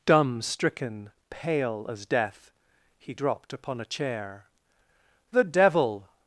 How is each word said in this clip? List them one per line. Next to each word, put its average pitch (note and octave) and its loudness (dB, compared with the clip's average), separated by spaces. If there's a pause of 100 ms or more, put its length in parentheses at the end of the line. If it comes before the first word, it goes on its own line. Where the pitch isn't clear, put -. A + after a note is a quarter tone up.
Dumb C#3 4
stricken, A2 -4 (200)
pale C3 -4
as G#2 -10
death, A2 -2 (480)
he - -14
dropped C3 -4
upon B2+ -8
a A2 -8
chair. G#2+ -8 (880)
'The B3 4
devil! D3+ 4 (160)